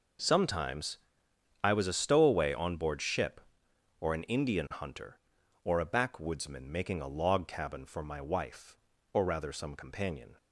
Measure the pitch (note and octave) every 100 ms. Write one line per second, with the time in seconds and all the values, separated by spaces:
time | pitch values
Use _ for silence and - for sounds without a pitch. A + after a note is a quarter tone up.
0 | _ - - E3+ F#3 F2 C2+ C#2+ - -
1 | _ _ _ _ _ _ G2+ G#2 F#2 -
2 | - D3 D#3 F#2+ D2 C2+ F2 E2+ D#2+ D2
3 | - - F#2 - - _ _ _ _ _
4 | E2 D#2+ - A#2+ C3+ F#2+ D2 - D2 -
5 | G1+ - _ _ _ _ F2 E2+ E2+ A#2+
6 | B2+ - D#2+ D#2 - C2+ C2 E2 F#2+ F2
7 | C#2 C#2+ F2 F#2+ E2 - D2 D2 - -
8 | D2+ D2 C#2+ F2+ C2+ - - - _ _
9 | _ G#2+ F2+ D#2+ D2 - D#2+ C#2 C2 C2+
10 | G2 D2 A#1 - _